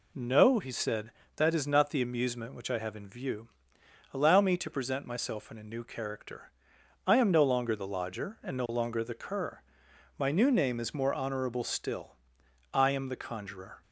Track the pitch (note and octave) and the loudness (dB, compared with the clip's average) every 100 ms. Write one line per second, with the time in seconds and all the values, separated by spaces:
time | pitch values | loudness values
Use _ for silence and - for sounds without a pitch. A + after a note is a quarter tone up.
0 | _ C#3 A#2+ C3+ A3+ B3 C3 A#2+ - A2+ | _ -8 4 8 8 6 -2 -4 -2 -2
1 | A2 _ _ - D#3 D#3+ C#3 C#3+ D3 C#3+ | -4 _ _ 0 2 2 2 2 4 0
2 | B2 B2 B2 A#2+ A#2 C3+ A#2 A#2 A2 G#2 | 0 0 -2 -2 -10 -10 -4 -4 -4 -8
3 | G2+ A#2+ C3+ G#2+ A#2+ _ _ _ - - | -14 -8 -6 -6 -8 _ _ _ -20 -20
4 | - C3+ D3+ F#3+ G3 F3+ D3+ C3+ B2 C3+ | -12 0 6 6 4 0 -2 -4 -4 -6
5 | B2 A#2+ - G#2+ - A2+ G#2+ A#2 A#2+ - | -4 -8 -4 -6 -8 -14 -10 -10 -8 -8
6 | G#2+ G#2+ - A2 - _ _ - _ _ | -8 -8 -12 -16 -16 _ _ -20 _ _
7 | - A#3+ A3 E3 C#3 B2 A#2+ G#2+ G2 F#2+ | 2 4 6 6 6 4 0 -2 -2 -2
8 | F#2 G2 E3+ A3+ - B2+ A#2+ A#2+ A#2+ A2+ | -4 -6 -10 -8 -8 -6 -2 -2 -2 -2
9 | A2+ A#2 - G3+ D#3+ - _ _ _ - | -4 -8 -6 -6 -6 -10 _ _ _ -20
10 | - - C#3 D#3+ C4+ A#3 C3 A#2+ A#2 C#3+ | -20 -4 0 4 4 4 2 0 -4 0
11 | C3+ D3+ C3+ C3+ C3 A#2+ A#2+ - - G#2 | 0 0 -2 -2 -2 -2 -4 -4 -4 -6
12 | - _ _ _ _ _ _ C3+ C3+ C#3 | -8 _ _ _ _ _ _ 2 2 2
13 | C3+ B2+ - A2+ G2 F#2+ F#2 - _ | -4 -6 -6 -8 -8 -12 -14 -16 _